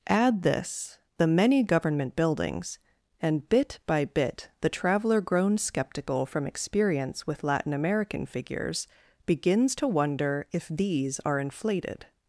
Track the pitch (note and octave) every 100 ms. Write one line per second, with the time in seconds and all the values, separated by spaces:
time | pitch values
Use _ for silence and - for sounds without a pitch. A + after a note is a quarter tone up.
0 | - G3 B3 G#3+ E3 - - - - -
1 | _ - D#3+ E3 A3+ C4+ A3+ E3 D#3+ D3
2 | C3 - E3 D3+ E2+ - F3+ - _ _
3 | _ _ D#3+ D#3 - A#3 C#4+ - - D#3
4 | C#3+ D#3+ C3 - - _ - - F3+ G3+
5 | A3+ A3 F3+ F3+ G3 G#3+ - - C3 -
6 | - C3 C3 D3+ C#3 - - G3+ G#3 D3
7 | C3 - - D3 D3 C#3+ - C#3+ D#3+ G#3+
8 | G3+ - C3+ B2+ B2+ - - E3+ - _
9 | _ _ - E3+ F3+ G3+ C4 - C#4 E3
10 | D3 C#3 D3 C#3+ - E3+ - D#3 G3+ D3+
11 | C3+ C3+ D3 C#3+ C#3 - G#3+ F#3+ - -
12 | - _